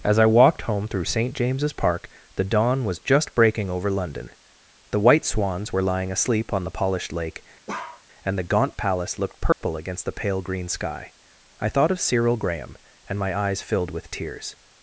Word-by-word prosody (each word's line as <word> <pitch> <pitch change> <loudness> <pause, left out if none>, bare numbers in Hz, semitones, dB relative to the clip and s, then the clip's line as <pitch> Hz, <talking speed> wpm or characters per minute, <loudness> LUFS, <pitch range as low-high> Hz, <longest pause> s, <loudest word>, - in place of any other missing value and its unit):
As 105 +1 +3
I 110 - +8
walked 115 +3 +7
home 105 -2 -2
through 95 -5 -3
Saint 120 +6 0
James's 135 +4 0
Park 85 0 -1 0.3
the - - +1
dawn 115 +6 +2
was 90 -4 -2
just 140 - +2
breaking 110 -4 +4
over 90 +3 -2
London. 90 -6 -5 0.6
The 105 - 0
white 125 +9 +7
swans 100 -1 -2
were 95 0 +1
lying 95 0 -1
asleep 110 +4 +1
on 95 -2 0
the 95 - -6
polished 95 -1 -2
lake, 80 0 -6 0.8
and 95 0 -1
the 90 - -1
gaunt 85 - +1
Palace 90 -2 -2
looked - - -5
purple 80 - 0
against 90 +4 -6
the - - -3
pale 95 -2 -2
green 95 -1 -5
sky. - - -5 0.5
I 105 - 0
thought 140 - +3
of 185 -1 -2
Cyril 120 -1 +3
Graham, 85 - -5 0.3
and 95 - -4
my 95 -1 -2
eyes 100 -1 -1
filled 90 - -2
with - - -9
tears. - - -7
100 Hz, 190 wpm, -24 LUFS, 95-115 Hz, 0.8 s, I